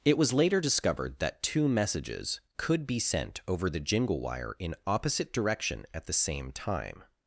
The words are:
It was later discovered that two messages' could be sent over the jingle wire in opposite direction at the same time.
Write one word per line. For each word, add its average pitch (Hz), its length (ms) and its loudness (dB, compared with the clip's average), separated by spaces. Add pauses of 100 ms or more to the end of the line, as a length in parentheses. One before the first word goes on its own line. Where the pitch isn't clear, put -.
It 143 140 6
was 143 160 4
later 175 300 4
discovered 80 580 0
that - 240 -2
two 151 260 2
messages' 82 720 0 (160)
could 160 300 0
be 120 140 -2
sent - 480 -2
over 92 200 0
the 80 120 -2
jingle 101 400 2
wire 62 400 -6
in 82 160 -4 (100)
opposite - 480 -2
direction 107 580 -2
at - 140 -10
the - 80 -4
same 67 380 -2
time. 57 520 -6 (220)